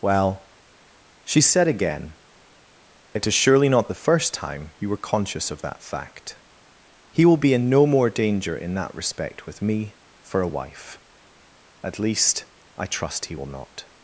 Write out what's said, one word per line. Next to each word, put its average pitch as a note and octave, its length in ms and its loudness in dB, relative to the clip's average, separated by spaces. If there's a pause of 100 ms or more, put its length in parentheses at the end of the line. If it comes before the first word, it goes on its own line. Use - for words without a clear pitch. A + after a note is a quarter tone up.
Well," G2 480 0 (720)
she - 180 2
said F3 260 4
again," D#2+ 500 -4 (960)
it G#2+ 140 -2
is G#2+ 60 0
surely C#3 360 6
not B2 200 2
the F#2 80 -6
first - 380 0
time D2 460 -10
you G#2 100 -6
were G2+ 80 -2
conscious - 540 -4
of - 100 -10
that - 220 -10
fact. - 560 -12 (720)
He E3 140 4
will E3+ 120 8
be C#3 160 4
in B2 160 2
no C#3 160 6
more C3+ 240 4
danger G2+ 480 0
in F2 180 -6
that F#2 200 -6
respect - 500 -8
with - 160 -12
me G#2+ 340 -4 (260)
for - 200 -2
a F2+ 60 -2
wife. C#2+ 540 -10 (840)
At - 180 -8
least - 460 -2 (320)
I F#2+ 80 -6
trust - 400 -6
he E2 100 -10
will C#2 140 -10
not." C2+ 380 -16 (180)